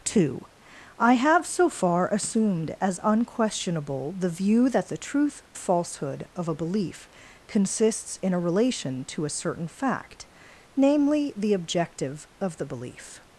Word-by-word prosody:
Two, - - +2 0.6
I 235 +1 +7
have 310 +7 +5
so 350 0 +3
far 180 - +2
assumed 200 -4 0
as 190 -1 0
unquestionable 190 - -1
the 185 0 -1
view 210 +9 +3
that 205 -7 0
the - - -5
truth 285 - -1
falsehood 175 -6 -2
of 180 -2 -6
a 165 - 0
belief 170 +3 -4 0.4
consists 220 +1 +1
in 190 +1 -1
a 180 - +1
relation 175 - 0
to 155 -2 -5
a - - -5
certain 165 +2 -4
fact, 260 - -5 0.5
namely 285 +1 +4
the 210 0 +1
objective 160 -5 -3
of 190 -5 -4
the - - -5
belief. 125 -2 -12
190 Hz, 140 wpm, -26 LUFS, 165-230 Hz, 0.6 s, I